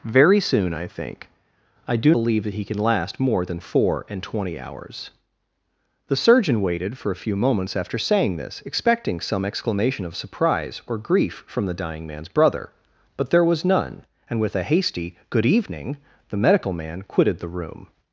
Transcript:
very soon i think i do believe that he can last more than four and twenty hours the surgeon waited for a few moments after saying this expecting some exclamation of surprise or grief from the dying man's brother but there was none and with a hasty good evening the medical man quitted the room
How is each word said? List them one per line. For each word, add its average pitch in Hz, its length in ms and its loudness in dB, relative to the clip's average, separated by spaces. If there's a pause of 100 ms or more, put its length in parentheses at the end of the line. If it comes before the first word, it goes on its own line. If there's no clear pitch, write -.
very 143 360 6
soon 95 340 0
i 82 140 -6
think 62 420 -10 (580)
i 127 80 0
do 139 200 4
believe 113 320 2
that 104 120 -4
he 101 100 -4
can 98 140 -4
last 104 420 0
more 110 240 0
than 85 160 -6
four 95 480 2
and 101 120 -6
twenty 92 380 -6
hours - 520 -12 (960)
the 135 80 2
surgeon 175 440 4
waited 90 360 -2
for 98 160 -4
a - 100 -8
few 101 140 -2
moments 101 400 0
after 95 200 -4
saying 135 380 0
this 71 300 -10
expecting 226 560 -2
some 95 240 -2
exclamation 104 600 -2
of 85 120 -10
surprise 87 720 -4
or 113 100 -4
grief 113 500 -2
from 107 200 -2
the 87 120 -4
dying 80 280 -6
man's 78 220 -10
brother 147 420 0 (440)
but 127 160 -4
there 175 140 6
was 165 180 2
none 160 420 0 (240)
and 117 120 0
with 104 160 0
a 90 80 0
hasty 90 520 0 (140)
good 113 160 2
evening 135 500 0 (300)
the 104 100 -6
medical 117 360 4
man 82 300 -6
quitted 98 360 2
the 87 80 -8
room 85 400 -8 (260)